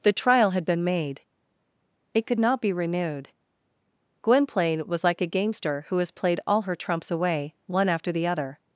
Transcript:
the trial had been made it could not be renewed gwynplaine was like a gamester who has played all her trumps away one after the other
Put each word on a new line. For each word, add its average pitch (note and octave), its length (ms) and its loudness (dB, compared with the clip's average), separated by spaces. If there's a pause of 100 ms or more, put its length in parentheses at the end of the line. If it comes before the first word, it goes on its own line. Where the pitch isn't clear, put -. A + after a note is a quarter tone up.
the D#3+ 100 4
trial B3 380 4
had F3+ 140 -2
been E3+ 180 0
made E3 380 -2 (920)
it A3+ 120 0
could A3+ 140 -2
not A#3 220 2
be G3+ 120 0
renewed E3+ 560 -4 (960)
gwynplaine F#3 640 2
was E3+ 160 -2
like F3 180 2
a F3+ 60 0
gamester E3+ 640 -2
who F#3 80 0
has F3 140 0
played F3 360 0
all G#3 160 2
her F#3 120 -4
trumps E3+ 360 -4
away D#3+ 440 -2 (120)
one F#3+ 220 0
after E3+ 220 -2
the E3 140 -2
other D3+ 340 -4 (160)